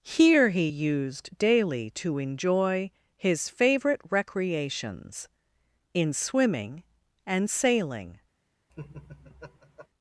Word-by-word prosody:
Here 325 -6 +6
he 180 -4 0
used 145 +1 -4
daily 195 - +2
to 155 +1 -5
enjoy 185 +8 -1 0.3
his 175 -6 -1
favorite 275 +3 +2
recreations 165 - -4 0.7
in 165 -4 0
swimming 175 - -1 0.4
and 190 +2 -1
sailing. 130 - -1
180 Hz, 80 wpm, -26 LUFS, 140-210 Hz, 0.7 s, Here